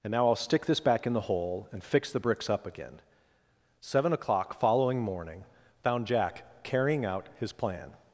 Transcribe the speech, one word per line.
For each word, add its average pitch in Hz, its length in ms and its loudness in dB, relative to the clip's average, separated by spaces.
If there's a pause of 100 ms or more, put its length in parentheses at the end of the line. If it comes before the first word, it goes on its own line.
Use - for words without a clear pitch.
And 104 80 -4
now 120 160 4
I'll 117 80 6
stick - 300 0
this 160 140 2
back 117 260 2
in 123 80 0
the 113 80 0
hole 90 500 -2
and 92 120 -10
fix - 280 0
the 127 80 -2
bricks 117 300 -2
up 104 180 -2
again." 64 340 -14 (800)
Seven 147 320 2
o'clock 104 480 0
following 127 400 4
morning 90 460 -6 (360)
found 120 240 0
Jack - 580 -2
carrying 135 420 0
out 95 300 -4
his 110 160 -6
plan. 87 440 -6 (180)